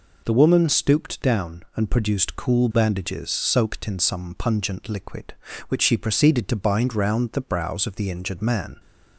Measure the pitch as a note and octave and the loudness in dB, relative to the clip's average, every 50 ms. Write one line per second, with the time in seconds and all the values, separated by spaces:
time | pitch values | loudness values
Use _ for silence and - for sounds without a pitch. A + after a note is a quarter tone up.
0 | _ _ _ _ _ - A2 A#2 D3 E3 F3 F3 E3+ D#3 - - - - C#3+ D3+ | _ _ _ _ _ 0 4 6 6 8 8 6 4 4 0 0 2 2 2 2
1 | - - - - - C3 A#2+ G#2 F2+ E2 E2 F2+ - _ _ - A2 G2+ - A#2+ | 0 -8 -12 -2 0 0 0 0 -2 -4 -10 -14 -16 _ _ -4 2 2 2 2
2 | A2 G#2+ G#2 F#2+ - - - - - B2+ B2 A#2+ B2 A#2 - A#2 A2 A2 G2+ F#2+ | 4 2 0 0 -2 -4 -4 -6 -2 0 2 4 2 2 4 2 2 2 0 -2
3 | F#2 - F#2 E2 D2+ - - - - - - B2+ A2+ A2 - - - A2 G2 F2+ | -4 -6 -8 -8 -6 -6 -6 -4 -4 0 2 2 0 0 -4 -6 -6 -6 -2 -2
4 | - - G2 F2+ F2+ F2 F2 - - A#2 A2 G#2+ F#2+ - F#2+ - - - G#2+ G2+ | -2 -2 -2 -4 -6 -8 -8 -4 0 0 0 0 0 -4 -6 -6 -6 -6 -6 -6
5 | - - - - - - - - - - - - - - C3+ B2+ - - A#2+ G2+ | -6 -8 -12 -12 -12 -14 -18 -18 -18 -16 -16 -16 -6 -6 -2 -2 2 0 0 0
6 | - A2 - - - D#3 D3 B2+ G2+ - B2 G2+ - G#2+ G2+ G#2+ A#2+ B2+ A2+ G#2+ | 0 -2 0 4 4 4 4 4 0 0 -4 0 0 0 2 2 0 0 0 0
7 | G2+ G#2 G#2+ A#2 B2 A2+ - C3+ B2+ _ F#2+ F2 E2 D#2+ D#2+ F#2+ - F2+ D#2+ - | 0 2 2 0 -2 -2 -4 -6 -4 _ -4 -2 -2 -4 -6 -6 -6 -6 -4 -4
8 | G#2 F#2 F2 F2 F2+ - F#2+ F2+ G#2+ A#2 A#2+ G#2 - - - - _ _ _ _ | -4 -4 -4 -6 -6 -8 -6 -4 -2 -2 -2 -2 -4 -8 -14 -18 _ _ _ _
9 | _ _ _ | _ _ _